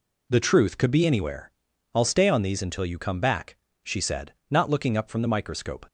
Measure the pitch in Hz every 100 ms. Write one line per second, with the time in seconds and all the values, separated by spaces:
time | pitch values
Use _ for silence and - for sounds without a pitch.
0 | _ _ _ 120 - 185 101 - 127 147
1 | 170 117 76 69 - _ _ _ _ 117
2 | 120 - 196 139 95 98 92 - 92 87
3 | - 92 127 95 - - _ _ - 101
4 | - 69 71 _ _ 147 165 143 131 110
5 | - 113 117 107 - - - 65 -